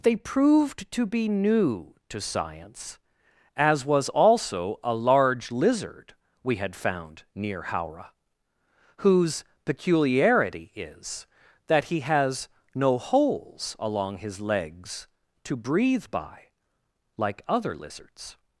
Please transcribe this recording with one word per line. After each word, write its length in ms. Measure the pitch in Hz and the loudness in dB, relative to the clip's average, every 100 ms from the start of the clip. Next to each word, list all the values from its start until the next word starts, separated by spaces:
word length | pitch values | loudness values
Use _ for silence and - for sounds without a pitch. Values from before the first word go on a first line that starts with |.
They 140 | 233 | 2
proved 720 | 226 - 269 285 302 294 - 196 | 0 -2 2 6 6 4 -6 -8
to 140 | - | -4
be 240 | 220 233 220 | -2 -2 0
new 640 | 208 202 226 170 98 76 _ _ | 0 2 2 2 -2 -8 _ _
to 100 | 107 | -8
science, 800 | - 101 80 78 95 - - - _ _ _ _ _ | -4 -4 -4 -10 -18 -16 -16 -18 _ _ _ _ _
as 300 | - 151 151 | 0 2 2
was 240 | 135 143 135 | 2 0 2
also 720 | 143 196 233 - 95 90 - | 4 6 4 0 -4 -4 -4
a 120 | 120 | -4
large 560 | 113 120 139 131 123 - | 0 4 6 4 0 -6
lizard 640 | 120 185 233 95 78 - _ _ _ | 0 0 0 -6 -14 -20 _ _ _
we 120 | 127 | -4
had 200 | 104 98 | -2 -4
found 480 | 90 107 90 80 78 _ | -2 -4 -2 -10 -18 _
near 280 | 98 104 92 | -8 -6 -6
Haura, 440 | - 92 82 82 - _ _ _ _ _ _ _ _ - | -4 -4 -4 -10 -18 _ _ _ _ _ _ _ _ 0
whose 460 | 202 185 170 - - _ | 4 4 2 -4 -12 _
peculiarity 1040 | - 143 - 165 143 127 185 247 104 85 82 | -6 -4 2 2 4 4 4 4 0 -4 -14
is 520 | - 80 - - - - _ _ _ - | -12 -12 -12 -14 -14 -14 _ _ _ 0
that 180 | 156 | 0
he 140 | - 170 | 2 -4
has 500 | 131 151 135 131 - _ _ | 0 2 2 -2 -12 _ _
no 240 | 131 135 123 | 0 2 2
holes 760 | - 262 294 131 - - - - | 2 2 2 0 -8 -12 -12 -6
along 400 | 110 104 98 98 | -4 -2 -4 -6
his 220 | 107 95 | -10 -8
legs 680 | 104 104 80 85 90 - - _ _ _ | 0 0 -2 -12 -14 -14 -16 _ _ _
to 120 | - | -8
breathe 500 | 131 113 165 262 254 - | -8 -2 0 0 -2 -4
by, 400 | 92 76 - _ _ _ _ _ _ _ - | -8 -8 -16 _ _ _ _ _ _ _ -4
like 260 | 107 101 - | -4 -4 -4
other 280 | 226 185 | -2 -2
lizards. 640 | 76 76 - - - - - _ _ | -10 -12 -16 -20 -18 -20 -20 _ _